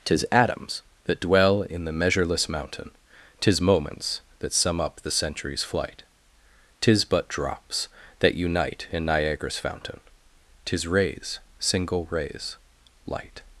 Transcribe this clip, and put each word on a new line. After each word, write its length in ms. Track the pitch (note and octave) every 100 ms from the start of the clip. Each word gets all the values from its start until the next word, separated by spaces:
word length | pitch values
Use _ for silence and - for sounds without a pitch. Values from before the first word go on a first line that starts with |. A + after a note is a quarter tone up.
'Tis 220 | - D#2+ -
atoms 500 | A#2+ A#2+ - - - _ _
that 160 | - E2+
dwell 400 | F2+ F#2+ F#2+ G2+
in 240 | F#2 F2
the 60 | E2
measureless 580 | D#2+ F2 F#2+ E2+ E2+ -
mountain, 420 | D#2 C#2 - - _ _ - - _
'Tis 220 | - E2
moments 600 | F2+ F2+ C#2+ - - - _ _
that 140 | D2
sum 280 | - F2+ E2+
up 200 | D2+ -
the 100 | -
century's 520 | - D#2+ D2 C#2+ C#2
flight; 400 | - E2 C#2 - _ _ _ _ _ _ _ _
'Tis 260 | - G#2+
but 220 | - F2 -
drops 600 | - C#2 - _ - - - - _
that 160 | F#2
unite 520 | - F2 E2+ D2+ - -
in 140 | E2
Niagara's 540 | D#2+ D#2 D2+ D2+ C#2 -
fountain, 400 | - - - - - _ _ _ _ -
'Tis 220 | - F2 E2
rays, 520 | F#2+ F2+ - - - - -
single 460 | - F#2+ F2+ F#2
rays, 520 | E2 E2 C#2 - - - _ _ _ _
light. 380 | - - - - - -